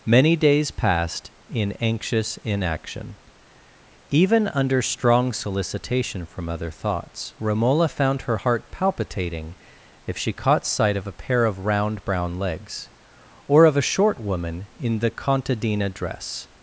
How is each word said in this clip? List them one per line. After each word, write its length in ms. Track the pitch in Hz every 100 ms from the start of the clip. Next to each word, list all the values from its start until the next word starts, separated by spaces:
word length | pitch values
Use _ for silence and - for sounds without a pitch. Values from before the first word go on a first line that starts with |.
Many 300 | - 120 151
days 360 | 165 156 147 151
passed 600 | - 107 85 85 - - - -
in 240 | 135 101 -
anxious 600 | 113 113 - 113 107 -
inaction. 720 | 117 101 90 80 - - 104 101 - _ - - - - - - _
Even 380 | 143 185 226 208
under 320 | 143 135 131
strong 500 | - - 123 120 127
solicitation 960 | 113 104 95 92 101 - 127 120 92
from 240 | 82 - 85
other 220 | 85 85
thoughts 640 | - 107 87 - - - -
Romola 480 | 110 107 117 151 165
found 360 | - 135 135
her 140 | -
heart 360 | 110 123 120 -
palpitating 840 | - 190 - 104 - 87 82 80 85 - - - - -
if 100 | 92
she 160 | -
caught 320 | - 135 151
sight 320 | - - 110 101
of 80 |
a 80 | 101
pair 320 | - - 123
of 200 | 117 98
round 380 | 98 104 104 107
brown 340 | - 92 87 90
legs, 500 | 98 82 101 - - - - - - - -
or 180 | 147
of 120 | 165 139
a 40 |
short 380 | - - 208 -
woman 460 | 104 90 85 82 98 -
in 200 | 123 110
the 120 | 113
contadina 760 | - - 135 131 120 113 104 101
dress. 580 | 95 85 - - - - -